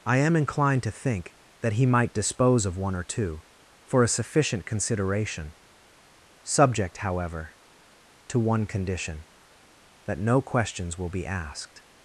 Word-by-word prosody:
"I 120 +3 +4
am 155 +5 +5
inclined 140 -4 +2
to 110 - -3
think 105 -5 -5 0.3
that 115 -2 0
he 130 +5 +4
might 120 -2 +4
dispose 120 +2 +3
of 95 -3 -3
one 95 0 -3
or 90 - -5
two 85 -8 -5 0.4
for 130 - +4
a 120 - +6
sufficient 120 +5 +1
consideration, 100 -6 -2 0.9
subject, 110 - +3
however, 85 -5 -5 0.7
to - - +1
one 110 -1 +2
condition, 90 -5 -5 0.8
that - - -5
no 120 +6 +3
questions 100 -9 -2
will 90 -2 -6
be 90 +1 -6
asked." 90 -7 -8
105 Hz, 140 wpm, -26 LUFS, 90-120 Hz, 0.9 s, a